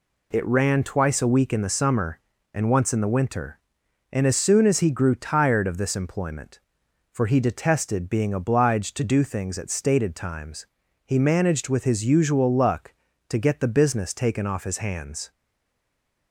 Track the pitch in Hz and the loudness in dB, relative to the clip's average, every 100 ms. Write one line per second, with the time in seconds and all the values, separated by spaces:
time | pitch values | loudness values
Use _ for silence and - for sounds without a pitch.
0 | _ _ _ 113 - 123 139 139 131 143 | _ _ _ -6 0 2 2 0 0 0
1 | 135 - 120 131 131 113 98 - 139 120 | 0 2 2 2 2 -2 -2 0 0 0
2 | 82 - _ _ _ 101 110 131 - 117 | -2 -6 _ _ _ -4 0 2 2 -2
3 | 104 123 135 - 69 - _ _ _ _ | 0 0 -2 -4 -10 -14 _ _ _ _
4 | _ 131 135 - - 208 214 - 170 123 | _ 0 0 0 4 4 4 2 0 2
5 | 131 120 - 151 143 113 95 87 101 101 | 2 0 -2 2 2 2 0 -2 -4 -4
6 | 92 - 85 76 60 - _ _ _ _ | -6 -6 -6 -8 -14 -20 _ _ _ _
7 | _ - 110 139 120 - 165 156 - 98 | _ -4 2 2 2 -2 -2 0 -2 -4
8 | 90 113 107 98 90 120 123 113 98 - | -2 -2 0 -2 0 2 4 2 -4 -6
9 | 117 135 139 110 95 87 - - 139 135 | 0 0 0 -4 -6 -8 -8 -4 0 0
10 | 104 82 92 80 76 76 - _ _ _ | 0 -6 -8 -8 -12 -16 -20 _ _ _
11 | _ 131 139 165 180 147 - 127 131 110 | _ 0 2 2 2 0 -2 -2 0 -2
12 | 113 156 147 143 127 127 123 85 - _ | 2 2 4 2 2 2 2 0 -10 _
13 | _ _ _ 117 143 147 127 117 147 123 | _ _ _ 0 0 0 0 2 2 0
14 | 90 - 120 110 101 95 98 - 110 87 | -6 -2 -2 -2 -4 -4 -6 -6 -4 -6
15 | 71 73 - _ _ _ _ _ _ _ | -8 -12 -14 _ _ _ _ _ _ _
16 | _ _ _ | _ _ _